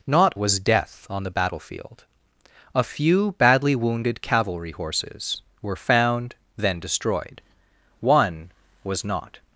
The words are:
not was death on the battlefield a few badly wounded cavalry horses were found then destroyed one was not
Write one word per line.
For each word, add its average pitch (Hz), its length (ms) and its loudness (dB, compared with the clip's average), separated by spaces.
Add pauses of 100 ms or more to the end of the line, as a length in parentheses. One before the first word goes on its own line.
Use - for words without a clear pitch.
not 165 260 4
was 101 260 0
death - 500 0
on 98 140 -4
the 92 60 -6
battlefield 87 720 -6 (720)
a 127 100 2
few 185 540 2
badly 131 380 4
wounded 117 440 -2
cavalry 87 520 -2
horses - 720 -8 (200)
were 98 140 -4
found 120 600 2 (200)
then 98 240 0
destroyed - 600 -4 (580)
one 98 520 2 (320)
was 98 200 -4
not 95 360 -6 (160)